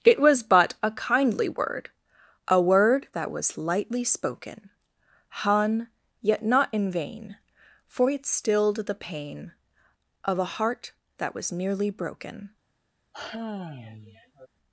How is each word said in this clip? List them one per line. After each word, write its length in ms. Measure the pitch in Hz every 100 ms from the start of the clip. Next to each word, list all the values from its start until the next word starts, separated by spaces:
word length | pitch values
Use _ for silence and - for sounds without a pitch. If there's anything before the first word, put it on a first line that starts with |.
It 160 | - 240
was 220 | 285 262
but 320 | - 180 - -
a 100 | 220
kindly 560 | 220 - 247 269 196 -
word, 440 | - - - - _ _ _ _ _ -
A 120 | 185
word 480 | 175 190 214 269 -
that 160 | 170 156
was 280 | 147 151 -
lightly 460 | 160 185 - 240
spoken; 680 | 240 - - - - - - _ _ _ _ _ _
han 600 | - 202 208 214 220 233 _ _ _
Yet 220 | 202 214
not 280 | 214 254 -
in 200 | 214 196
vain, 460 | 175 147 143 - 202 _ _ _ _ _
For 220 | - 254
it 160 | 285
stilled 520 | - - - 208 208 208
the 180 | 202
pain 580 | 202 - 156 147 147 165 _ _ _ _ _ _ _
Of 140 | - 185
a 60 |
heart 480 | 175 - 220 - - _ _ _
that 180 | 151
was 160 | - 180
nearly 400 | 175 190 196 208
broken. 600 | 202 170 - - - 202 _ _ _ _ _ _ - - 226 226 202 175 131 110 110 107 101 _ _ - _ _